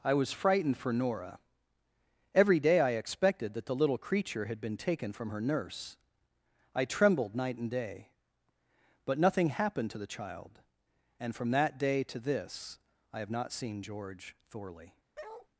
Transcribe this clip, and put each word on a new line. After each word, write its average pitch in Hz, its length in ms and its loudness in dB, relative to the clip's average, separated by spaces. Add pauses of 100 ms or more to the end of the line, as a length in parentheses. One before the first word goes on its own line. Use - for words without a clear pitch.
I 139 120 2
was 139 180 2
frightened 190 440 2
for - 140 -4
Nora. 117 460 -4 (960)
Every 190 260 8
day 156 200 6
I 135 120 4
expected 113 600 0
that 113 140 -6
the 131 80 -2
little 139 240 2
creature 190 460 -2
had 110 140 -6
been 110 160 -4
taken 117 380 -4
from 113 160 -8
her 107 100 -4
nurse; 117 580 -4 (760)
I 131 120 0
trembled 139 500 4
night 127 220 -2
and 117 120 -4
day; 107 400 -6 (960)
but 135 140 0
nothing 175 300 4
happened 131 420 -2
to 110 80 -10
the 101 140 -8
child, 90 480 -12 (580)
and 117 160 -4
from 120 160 -2
that 135 260 2
day 135 280 2
to - 140 -10
this 113 600 -6 (340)
I 110 60 -6
have 104 100 -6
not 120 240 -4
seen 104 300 -6
George 98 560 -12 (120)
Thorley. 92 460 -12 (640)